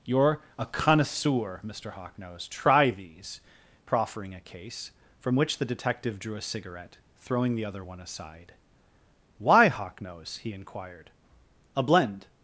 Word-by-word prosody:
"You're 140 +5 +3 0.2
a 115 - -5
connoisseur, 135 -6 +1
Mister 110 0 -11
Hawknose, 90 -2 -14
try 145 -3 +5
these," 95 -3 -11 0.5
proffering 95 -4 -3
a 90 - -15
case, - - -13 0.3
from 125 - -2
which 150 +3 +2
the - - -3
detective 120 -3 -4
drew 110 -1 -8
a 105 - -8
cigarette, 90 -5 -10 0.2
throwing 125 -1 -1
the 110 - -4
other 100 -2 -10
one 90 -1 -15
aside. 80 0 -14 0.9
"Why - - +8
'Hawknose'?" 85 -3 -11
he 115 - -8
inquired. 90 -3 -15 0.6
"A 135 - 0
blend. 120 - +3
105 Hz, 135 wpm, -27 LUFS, 90-125 Hz, 0.9 s, Why